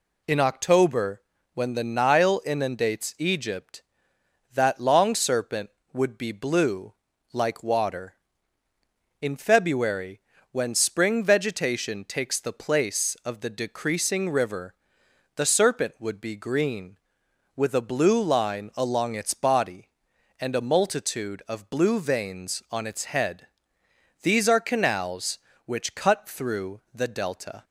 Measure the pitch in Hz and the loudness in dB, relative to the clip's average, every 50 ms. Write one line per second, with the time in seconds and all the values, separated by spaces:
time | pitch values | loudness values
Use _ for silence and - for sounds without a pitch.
0 | _ _ _ _ _ - 151 147 139 131 - - - - 175 180 185 165 127 120 | _ _ _ _ _ 0 2 2 2 2 0 -2 2 4 6 6 6 4 4 0
1 | 104 98 98 - _ _ _ _ _ _ _ 127 123 123 120 120 117 117 117 120 | -2 -2 -6 -10 _ _ _ _ _ _ _ -4 -4 -4 -2 -4 -4 -2 0 2
2 | 123 131 143 160 180 190 196 190 - 151 147 143 135 131 127 110 117 110 110 110 | 4 6 6 6 6 4 2 0 -2 -4 -2 -2 -2 -4 -2 0 0 0 0 -2
3 | - - - - 151 180 190 160 117 110 98 92 _ _ - - _ _ _ _ | -6 -12 -8 -4 -2 -2 -2 -2 -2 -6 -6 -6 _ _ -20 -20 _ _ _ _
4 | _ _ _ _ _ _ _ _ _ _ 123 131 131 135 127 - 120 131 139 165 | _ _ _ _ _ _ _ _ _ _ 0 2 2 2 2 0 2 4 6 6
5 | 190 220 226 - - - 131 117 104 _ 117 107 104 - _ _ _ _ - 123 | 6 4 0 -2 0 0 0 0 0 _ -6 -8 -8 -10 _ _ _ _ -2 -2
6 | 131 127 113 _ 120 113 107 101 135 139 156 175 165 127 101 92 98 107 _ _ | -2 -2 -2 _ -8 -8 -8 -6 -4 0 2 2 2 2 0 -4 -10 -16 _ _
7 | _ _ _ _ _ _ - 120 117 117 113 - - 113 113 113 110 98 90 90 | _ _ _ _ _ _ -2 0 0 0 -2 -4 -2 0 2 2 2 0 -4 -6
8 | 92 92 _ _ _ _ _ _ _ _ _ _ _ _ _ _ _ _ _ _ | -12 -14 _ _ _ _ _ _ _ _ _ _ _ _ _ _ _ _ _ _
9 | _ _ _ _ - 143 143 - - - 220 233 185 170 143 123 120 110 101 95 | _ _ _ _ -6 -6 -6 -4 4 4 4 4 6 2 0 0 0 -2 -2 -4
10 | 92 92 98 _ _ _ _ _ _ _ - 127 123 123 117 - - - _ 170 | -8 -10 -14 _ _ _ _ _ _ _ -4 -4 -2 -2 0 0 -2 0 _ 2
11 | 175 202 226 233 208 180 208 208 185 214 185 - 170 127 123 113 - - 107 101 | 2 2 2 0 4 4 4 4 4 -4 -4 -2 -2 -2 -2 -4 -4 -6 -8 -8
12 | 98 - - 143 131 - - - - 120 110 _ - - 151 156 127 101 - - | -10 -6 -6 -6 -4 -2 -4 -6 -4 -8 -10 _ -2 0 2 2 2 0 -2 -2
13 | - - - _ _ 120 120 107 - 117 107 104 117 107 _ - - 151 160 175 | -4 -4 -4 _ _ -8 -8 -6 -8 -8 -6 -6 -8 -8 _ -6 -4 -2 -2 0
14 | - - 196 190 190 185 147 139 123 107 104 92 90 92 _ _ _ _ _ _ | -2 -2 -2 -2 -2 0 0 0 0 0 -2 -10 -10 -12 _ _ _ _ _ _
15 | _ _ _ _ _ _ _ - 147 - - - 208 240 247 - 139 110 - _ | _ _ _ _ _ _ _ -2 0 0 4 4 4 4 4 2 -4 -4 -4 _
16 | 113 113 104 98 117 113 107 104 - 113 127 143 151 143 120 101 92 90 98 _ | -6 -6 -6 -6 -8 -10 -10 -8 -6 -2 0 0 0 0 -4 -6 -10 -14 -20 _
17 | _ _ _ _ _ _ _ _ _ _ _ - 139 131 135 127 117 110 127 127 | _ _ _ _ _ _ _ _ _ _ _ 0 0 2 2 -2 -2 -2 0 4
18 | 151 190 220 233 220 165 139 123 110 104 101 101 104 107 _ 120 131 123 123 120 | 4 4 6 4 2 2 2 2 2 0 -2 -6 -8 -8 _ -4 -2 0 2 0
19 | 117 117 113 107 101 - - _ - 135 131 127 113 92 90 98 _ _ _ _ | 0 0 -4 -6 -6 -6 -6 _ 2 4 4 4 2 -2 -8 -18 _ _ _ _
20 | _ _ _ _ _ _ _ _ 131 131 127 123 120 120 151 180 202 196 - 143 | _ _ _ _ _ _ _ _ -6 -2 -2 -2 0 2 2 2 2 0 -4 -6
21 | _ - - 120 104 101 101 98 - - 110 107 104 _ 135 143 170 208 233 220 | _ -4 -6 -4 -6 -6 -8 -12 -8 -10 -10 -10 -8 _ 0 2 2 2 2 0
22 | 160 135 135 117 104 95 92 92 92 92 - - _ _ 117 113 110 110 107 - | 0 0 0 0 -2 -6 -10 -12 -8 -8 -8 -10 _ _ -6 -6 -6 -6 -8 -8
23 | - - - 139 120 92 87 - - _ _ _ _ _ _ _ _ _ _ _ | -10 -2 0 0 0 0 -4 -8 -18 _ _ _ _ _ _ _ _ _ _ _
24 | _ _ _ _ - 165 208 233 208 220 233 226 226 - 247 226 196 139 110 95 | _ _ _ _ 0 2 2 4 4 4 2 2 2 -2 -2 0 0 0 0 0
25 | 92 90 90 92 - - - _ _ _ _ _ _ - 120 113 - - _ - | -4 -6 -6 -6 -6 -8 -8 _ _ _ _ _ _ -6 -6 -4 -6 -8 _ 0
26 | - 190 214 214 _ - - - 135 123 110 101 95 95 98 113 _ _ _ 113 | 2 2 2 2 _ -18 -12 -8 -4 -4 -4 -4 -4 -8 -10 -14 _ _ _ -4
27 | 123 120 110 113 101 90 95 _ - - - 107 _ _ | -4 -4 -2 -4 -4 -4 -6 _ -12 -14 -14 -16 _ _